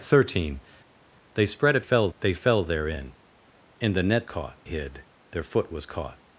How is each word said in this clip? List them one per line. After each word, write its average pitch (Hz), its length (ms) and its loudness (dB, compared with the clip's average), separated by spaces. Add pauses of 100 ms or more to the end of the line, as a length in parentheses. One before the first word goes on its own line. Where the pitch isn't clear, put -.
Thirteen, 87 600 2 (720)
They 107 100 4
spread 143 300 0
a 123 60 2
fell, 110 300 2 (100)
they 98 140 0
fell 110 300 2
therein, 78 500 -4 (640)
in 107 140 0
the 92 100 2
net 113 280 0
caught - 380 -10
hid 71 400 -10 (280)
their 85 120 -4
foot - 280 -2
was 76 140 -10
caught. - 340 -10 (200)